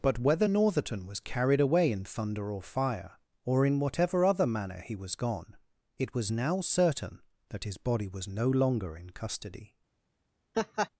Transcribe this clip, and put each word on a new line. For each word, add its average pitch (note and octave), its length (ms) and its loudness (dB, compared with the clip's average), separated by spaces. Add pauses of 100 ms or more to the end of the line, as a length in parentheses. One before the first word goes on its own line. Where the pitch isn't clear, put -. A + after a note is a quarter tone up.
But C3 160 2
whether D#3 300 4
Northerton G3 640 2
was G2+ 120 -10
carried C3 400 2
away C#3+ 320 4
in G2 140 -2
thunder G#2 480 -4
or G2 80 -6
fire, A#2+ 560 -4 (260)
or C3 220 2
in C#3 140 2
whatever F3 460 2
other F#3 220 4
manner G2 340 -4
he A2+ 140 -8
was F#2+ 220 -10
gone, A2+ 420 -4 (400)
it B2+ 160 -4
was A2 180 -2
now C3 300 0
certain E3+ 640 0 (260)
that G#2 160 -10
his G2+ 140 -6
body A2 300 -2
was F#2 200 -8
no A2 220 -2
longer B2+ 460 2
in F2 140 -14
custody. - 680 -10 (1200)